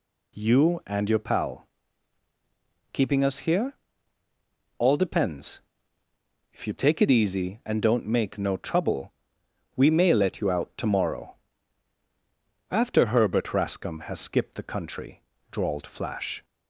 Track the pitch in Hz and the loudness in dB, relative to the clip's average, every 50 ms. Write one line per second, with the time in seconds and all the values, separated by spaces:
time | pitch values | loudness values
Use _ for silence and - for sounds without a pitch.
0 | _ _ _ _ _ _ _ 107 104 113 120 135 147 170 175 - _ - 104 101 | _ _ _ _ _ _ _ -4 0 2 4 4 4 2 0 -2 _ -4 -2 -2
1 | 104 101 110 107 - - 117 95 80 69 64 - - _ _ _ _ _ _ _ | 2 2 0 0 0 0 0 0 0 -4 -6 -12 -18 _ _ _ _ _ _ _
2 | _ _ _ _ _ _ _ _ _ _ _ _ _ _ _ _ _ _ - - | _ _ _ _ _ _ _ _ _ _ _ _ _ _ _ _ _ _ -2 -2
3 | 135 127 143 135 139 139 - - - 160 165 190 240 269 - _ _ _ _ _ | 0 2 2 0 0 0 -2 -2 -2 -2 0 0 -2 -4 -8 _ _ _ _ _
4 | _ _ _ _ _ _ _ _ _ _ _ _ _ _ _ _ 117 127 143 147 | _ _ _ _ _ _ _ _ _ _ _ _ _ _ _ _ 2 2 4 2
5 | 180 - - 175 139 92 76 69 - - - - _ _ _ _ _ _ _ _ | 0 0 2 0 0 0 -2 -6 -10 -10 -12 -12 _ _ _ _ _ _ _ _
6 | _ _ _ _ _ _ _ _ _ _ _ - - 107 98 - - 143 160 - | _ _ _ _ _ _ _ _ _ _ _ -10 -8 -8 -4 2 2 2 4 4
7 | 147 147 131 117 107 98 92 98 90 90 101 110 _ 110 107 107 104 110 113 123 | 4 4 4 4 4 2 0 -2 -2 -4 -6 -10 _ -4 -4 2 2 2 2 2
8 | - 98 117 120 110 101 - - 98 98 95 90 - - - 180 165 90 82 67 | 0 -2 0 0 -2 -2 -4 -4 -2 -2 -2 -2 -4 -2 -2 0 0 0 -2 -2
9 | 67 - _ _ _ _ _ _ _ _ _ _ _ _ _ - 135 156 156 160 | -6 -10 _ _ _ _ _ _ _ _ _ _ _ _ _ 2 4 4 4 4
10 | 185 185 139 107 98 95 - - 104 98 90 87 82 _ _ - - 107 101 95 | 4 4 4 4 2 0 0 -2 -2 -2 0 -2 -4 _ _ -4 -2 0 2 2
11 | 90 82 69 60 60 - - _ _ _ _ _ _ _ _ _ _ _ _ _ | 0 0 -2 -6 -10 -14 -18 _ _ _ _ _ _ _ _ _ _ _ _ _
12 | _ _ _ _ _ _ _ _ _ _ _ _ _ _ - 208 240 - - 160 | _ _ _ _ _ _ _ _ _ _ _ _ _ _ -2 -2 -2 2 4 2
13 | 123 107 117 123 110 98 90 98 - - - 98 87 82 - - - 92 80 78 | 2 4 4 4 4 4 2 0 0 2 0 0 0 0 -4 -8 -8 -8 -8 -8
14 | - - 92 - - - - 127 113 _ _ - - - - 101 87 78 - - | -8 -8 -6 -6 -6 0 0 -2 -2 _ _ -12 -10 -6 -6 -6 -6 -6 -8 -10
15 | 60 57 62 _ _ _ _ _ _ _ - 107 92 82 73 73 - - - - | -10 -12 -16 _ _ _ _ _ _ _ -4 -4 -2 -2 -2 -6 -8 -14 -10 -10
16 | 95 76 65 - - - - - _ _ _ _ _ | -8 -8 -8 -8 -8 -8 -8 -10 _ _ _ _ _